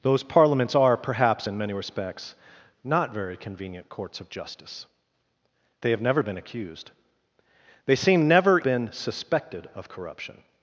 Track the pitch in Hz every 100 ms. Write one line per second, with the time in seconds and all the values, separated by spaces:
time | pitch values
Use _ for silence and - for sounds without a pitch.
0 | 131 135 - 170 156 135 120 143 131 117
1 | - 117 120 110 107 101 104 98 92 -
2 | 92 - - - - - _ _ 127 160
3 | 139 110 92 92 107 95 95 90 - -
4 | 92 - 90 92 82 - - - - _
5 | _ _ _ _ _ _ _ _ 120 113
6 | 120 143 104 92 - 120 92 80 - _
7 | _ _ _ _ _ _ _ _ - 135
8 | - 180 151 170 185 180 131 123 113 -
9 | - - - 160 - 87 - 98 - -
10 | 85 - - - _ _